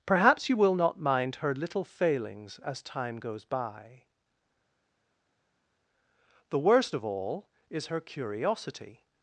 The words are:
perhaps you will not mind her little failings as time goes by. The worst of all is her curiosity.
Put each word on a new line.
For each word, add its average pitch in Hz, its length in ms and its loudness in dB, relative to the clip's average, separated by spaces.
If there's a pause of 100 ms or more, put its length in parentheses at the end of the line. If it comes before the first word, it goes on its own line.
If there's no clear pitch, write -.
perhaps 208 440 6
you 262 80 4
will 196 180 6
not 170 240 0
mind 131 360 0
her 143 180 -2
little 170 300 -4
failings 107 800 -4
as 139 160 -8
time 120 380 -8
goes 113 260 -10
by. 117 580 -8 (2500)
The 151 80 0
worst 208 380 4
of 113 100 -4
all 104 420 -4 (240)
is 147 160 -6
her 165 140 -6
curiosity. 117 1040 -6 (180)